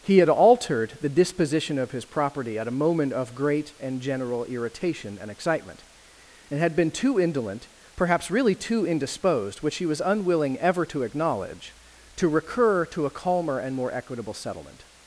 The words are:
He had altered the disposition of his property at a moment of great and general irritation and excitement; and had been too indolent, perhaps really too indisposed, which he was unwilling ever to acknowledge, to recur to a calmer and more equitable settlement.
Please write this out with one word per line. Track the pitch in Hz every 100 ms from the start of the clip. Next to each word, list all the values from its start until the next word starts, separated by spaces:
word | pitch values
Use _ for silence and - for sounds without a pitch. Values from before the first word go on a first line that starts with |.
He | - 196
had | 160
altered | 131 208 240 - 127 110 -
the | 147
disposition | 139 180 - 151 156 - 143
of | 123
his | 127
property | - 160 143 143 117 107
at | 113
a | 127
moment | 156 170 139
of | 123 120
great | 123 147 147 147 -
and | 135 131
general | 131 131 123 120 120
irritation | 123 117 - 175 156 107 101
and | 107
excitement; | 101 170 160 95 - - - - - - - -
and | 143
had | 170 160
been | 165
too | - 262 233
indolent, | 170 139 110 107 - - - -
perhaps | 175 170 -
really | 208 247
too | 185 - 226 165
indisposed, | 160 131 - 190 139 98 -
which | 151 -
he | 175
was | 147
unwilling | 160 214 180 170 143 127
ever | 170 180 160
to | 147
acknowledge, | 117 139 165 113 87 87 - - - - -
to | - 175
recur | 156 - - 233 190 160
to | - 143
a |
calmer | - 185 180 160 131
and | 131
more | 131 127
equitable | 123 - 120 107
settlement. | 104 - 90 71 73 - -